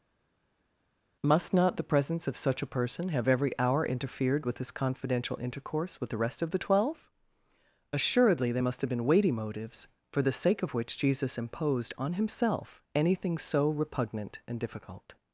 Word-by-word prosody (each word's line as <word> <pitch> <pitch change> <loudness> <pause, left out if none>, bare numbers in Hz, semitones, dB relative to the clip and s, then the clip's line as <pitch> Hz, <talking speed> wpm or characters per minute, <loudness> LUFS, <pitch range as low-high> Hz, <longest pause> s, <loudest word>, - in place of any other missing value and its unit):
Must 150 +6 +3
not 180 -1 +5
the - - -3
presence 160 +3 +1
of - - -4
such 135 -1 0
a - - -2
person 125 +8 -1
have 130 -8 -1
every 130 +1 +4
hour 130 +5 +3
interfered 130 +2 -1
with 120 0 -3
his 130 +3 -3
confidential 130 -3 -2
intercourse 155 +7 -4
with 125 -4 -6
the 115 - -3
rest 115 +6 -2
of 165 -1 -1
the 185 - 0
twelve? 205 - +1 0.8
Assuredly 180 - +4
there 125 +1 0
must 125 0 -1
have 135 - -1
been 120 -2 -2
weighty 185 +5 +6
motives, 110 0 -6 0.2
for 140 - +1
the 135 -1 +3
sake 180 +10 +1
of 185 - -3
which 115 -1 -2
Jesus 135 -2 0
imposed 120 +1 -2
on 140 +7 -3
himself 220 +2 -1
anything 170 +3 +2
so 150 -1 +2
repugnant 125 -9 -4
and 120 -1 -5
difficult. - - -10
135 Hz, 170 wpm, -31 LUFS, 125-165 Hz, 0.8 s, weighty